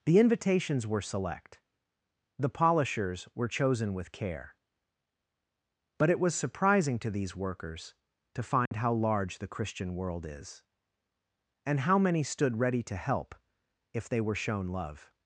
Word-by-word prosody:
The 160 Hz, +5 st, +7 dB
invitations 190 Hz, -, +4 dB
were 105 Hz, -1 st, -1 dB
select, 95 Hz, -2 st, -6 dB, 0.8 s
the 145 Hz, +1 st, +1 dB
"polishers" 120 Hz, -, +2 dB
were 120 Hz, +1 st, -1 dB
chosen 120 Hz, -4 st, +1 dB
with 90 Hz, -2 st, -8 dB
care; -, -, -8 dB, 1.4 s
but 155 Hz, +2 st, +5 dB
it 180 Hz, -, +4 dB
was 180 Hz, -2 st, +3 dB
surprising 170 Hz, -1 st, +3 dB
to 110 Hz, 0 st, -5 dB
these 100 Hz, -2 st, -5 dB
workers 90 Hz, -3 st, -8 dB, 0.4 s
to -, -, -5 dB
find 120 Hz, 0 st, 0 dB
how 115 Hz, +1 st, +1 dB
large 110 Hz, -5 st, 0 dB
the 100 Hz, -1 st, -10 dB
Christian 95 Hz, -4 st, -5 dB
world 90 Hz, -2 st, -5 dB
is, 75 Hz, -2 st, -13 dB, 1.0 s
and 145 Hz, -1 st, +1 dB
how 190 Hz, +7 st, +5 dB
many 175 Hz, -5 st, +3 dB
stood 130 Hz, -2 st, 0 dB
ready 125 Hz, 0 st, +2 dB
to 105 Hz, -, -8 dB
help 90 Hz, -, -3 dB, 0.6 s
if 115 Hz, -4 st, -6 dB
they 120 Hz, -3 st, +1 dB
were 105 Hz, -5 st, -1 dB
shown 100 Hz, -5 st, -2 dB
love. 90 Hz, -5 st, -8 dB
115 Hz, 145 wpm, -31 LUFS, 95-145 Hz, 1.4 s, The